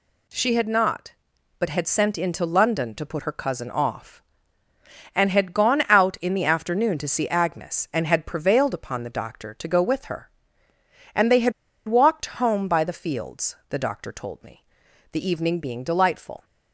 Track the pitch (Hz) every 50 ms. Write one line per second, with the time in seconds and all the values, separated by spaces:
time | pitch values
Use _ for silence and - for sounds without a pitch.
0 | _ _ _ _ _ _ - - - 254 233 233 226 214 220 226 226 170 - -
1 | _ - _ _ _ _ _ _ _ _ _ _ 180 165 147 185 170 - - -
2 | 208 208 208 - 180 180 170 - 180 165 165 185 214 240 226 156 127 113 107 -
3 | 156 - - 151 - 156 - - - 135 131 127 123 120 - 127 147 123 101 -
4 | - - - - _ _ _ _ _ _ _ _ _ _ _ _ _ - - -
5 | - - _ 202 196 196 180 202 196 180 175 214 208 226 269 302 - - 214 202
6 | 185 190 185 - - 180 190 196 156 143 160 160 - - 175 190 226 226 175 143
7 | 147 143 - - 156 - - 175 170 165 - - - - - - - _ - 165
8 | 165 151 170 160 156 - - 156 151 185 214 254 277 269 185 - - - 131 120
9 | 120 120 - 117 104 113 - _ - 107 110 _ - 165 170 175 180 208 269 269
10 | - - - - - _ _ _ _ _ _ _ _ _ _ _ _ _ _ _
11 | - - _ - 214 233 247 247 226 247 - _ _ _ _ _ _ 214 220 240
12 | 262 311 320 - - - - - 247 233 214 202 196 185 180 160 160 175 165 -
13 | - 165 143 117 87 64 60 - - - - _ _ _ - 135 135 110 104 _
14 | - 104 101 - - 101 78 - - - - _ _ _ _ _ _ _ _ _
15 | _ _ - 160 - 185 175 156 165 165 170 170 147 131 117 120 127 147 170 180
16 | 185 185 - - - - - - _ _ _ _ _ _